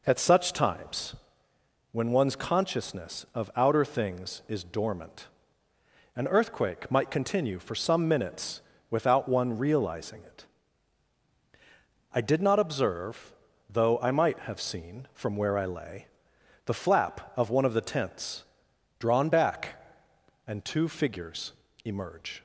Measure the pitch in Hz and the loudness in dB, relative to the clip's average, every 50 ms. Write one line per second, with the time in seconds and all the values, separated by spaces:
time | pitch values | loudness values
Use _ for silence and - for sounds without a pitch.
0 | _ - 123 - - - 175 180 - - - - 147 101 85 - - - - - | _ 2 0 2 6 6 6 6 6 0 0 0 0 0 0 -4 -12 -10 -10 -10
1 | - - - - _ _ _ _ _ _ _ _ _ _ _ _ _ _ - 117 | -10 -10 -12 -16 _ _ _ _ _ _ _ _ _ _ _ _ _ _ -4 -2
2 | 117 117 120 131 139 135 127 - - - 170 185 190 - - 123 - - - 98 | 0 2 4 4 4 4 0 -4 -2 0 2 2 2 0 -4 -6 -6 -6 -10 -12
3 | 82 80 - - - _ _ 120 107 - - 123 127 139 147 151 143 143 - 127 | -12 -12 -14 -14 -14 _ _ -6 -6 -4 0 2 4 4 4 4 2 0 -2 -4
4 | 110 98 90 90 92 87 - - - - 110 101 90 87 - 110 104 110 98 87 | -4 -4 -4 -8 -10 -12 -12 -14 -10 -8 -8 -8 -8 -6 -4 -2 -2 -2 -4 -6
5 | 80 80 - - - - _ _ _ _ _ _ _ _ _ _ _ _ _ _ | -8 -14 -18 -20 -20 -20 _ _ _ _ _ _ _ _ _ _ _ _ _ _
6 | _ _ _ 123 131 147 175 208 233 - - - 120 95 87 - - - - 165 | _ _ _ -6 -4 2 4 2 2 2 -2 -2 -2 -2 -2 -8 -6 0 2 0
7 | - - - 147 127 - - 196 156 110 92 90 - - 117 - - - 165 170 | 2 2 -2 -2 -2 0 -2 0 0 -2 -4 -6 -8 -8 -8 -4 2 2 2 4
8 | 170 160 156 135 101 87 - - - - - - _ _ _ _ _ _ 117 110 | 4 2 2 2 2 -4 -6 -10 -12 -12 -12 -14 _ _ _ _ _ _ -4 0
9 | - 131 127 135 - 135 127 127 123 123 117 107 131 147 156 143 110 85 82 82 | 4 4 4 4 4 2 2 2 2 0 -2 -2 0 2 2 2 2 0 -4 -8
10 | - - 95 85 - - _ - - _ _ _ _ _ _ _ _ _ _ _ | -10 -14 -16 -18 -20 -20 _ -20 -20 _ _ _ _ _ _ _ _ _ _ _
11 | _ _ _ _ _ _ _ _ _ _ - _ - - - _ _ _ _ _ | _ _ _ _ _ _ _ _ _ _ -20 _ -20 -20 -20 _ _ _ _ _
12 | _ _ - 117 110 104 151 165 190 196 202 208 202 165 147 139 131 104 87 85 | _ _ -2 -2 2 2 2 4 4 4 4 4 4 0 2 2 2 2 2 -2
13 | 90 107 117 - - - - _ _ _ _ _ _ - 101 117 113 113 117 120 | -8 -8 -10 -12 -18 -20 -20 _ _ _ _ _ _ -4 2 4 4 4 4 4
14 | 123 123 131 147 165 160 - - - - 104 - - - - 92 80 85 92 120 | 2 2 2 4 2 2 0 -2 -8 -10 -8 -8 -8 -8 -8 -8 -10 -10 -14 -14
15 | 131 - _ - - 120 101 104 104 101 101 101 95 92 90 82 80 82 87 - | -16 -18 _ -6 -4 -4 -2 0 0 0 0 0 -2 -4 -6 -8 -12 -14 -16 -16
16 | - _ _ _ _ _ _ _ _ _ - _ _ - 117 - - 175 196 151 | -18 _ _ _ _ _ _ _ _ _ -20 _ _ -4 -4 0 4 4 6 6
17 | 98 82 - - - - - 127 120 101 117 135 135 131 110 113 - - - 143 | 4 2 -2 -12 -18 -8 -2 -2 0 2 2 2 2 4 2 0 -2 0 -2 -2
18 | 104 85 - - - - - - - _ _ _ _ _ _ _ _ _ _ _ | -4 -4 -6 -12 -12 -10 -10 -12 -16 _ _ _ _ _ _ _ _ _ _ _
19 | - 117 120 127 143 160 160 165 151 104 - - - - - - - - - _ | 0 2 4 4 4 4 4 4 4 2 0 -4 -10 -12 -12 -16 -20 -20 -20 _
20 | _ _ _ _ _ _ _ _ _ - 107 101 - - - 156 165 160 - - | _ _ _ _ _ _ _ _ _ -8 -8 -8 -8 -4 0 0 0 0 0 -2
21 | 156 127 98 92 85 82 - - - - - _ _ _ _ - _ 117 101 98 | -2 -2 -2 -6 -10 -10 -10 -12 -12 -12 -14 _ _ _ _ -10 _ -6 -4 -4
22 | 95 85 82 80 - - - - | -6 -8 -12 -14 -14 -14 -14 -12